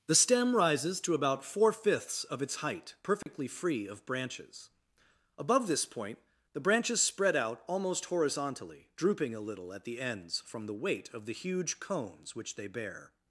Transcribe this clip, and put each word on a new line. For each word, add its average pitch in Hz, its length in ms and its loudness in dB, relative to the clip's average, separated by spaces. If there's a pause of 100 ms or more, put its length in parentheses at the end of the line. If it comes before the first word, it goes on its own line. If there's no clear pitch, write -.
The 160 80 4
stem 247 400 6
rises 170 460 4
to 175 120 0
about 139 320 2
four 214 260 6
fifths - 520 0
of 135 180 -6
its 139 140 -2
height 120 480 -6
perfectly 151 440 -4
free 120 400 -2
of 104 180 -12
branches; - 680 -8 (680)
above 233 300 2
this 151 180 2
point 110 320 -8 (360)
the 147 60 -6
branches 214 400 4
spread 190 360 4
out 120 320 0
almost 185 380 -2
horizontally, 139 880 -2
drooping 156 400 2
a 107 100 -8
little 92 260 -8
at 98 120 -12
the 120 180 -6
ends 104 400 -4
from 110 240 -10
the 107 80 -4
weight 139 400 -4
of 110 140 -10
the 113 60 -6
huge 185 460 -4
cones - 560 -8
which 87 200 -8
they 104 120 -8
bear. 98 460 -10 (160)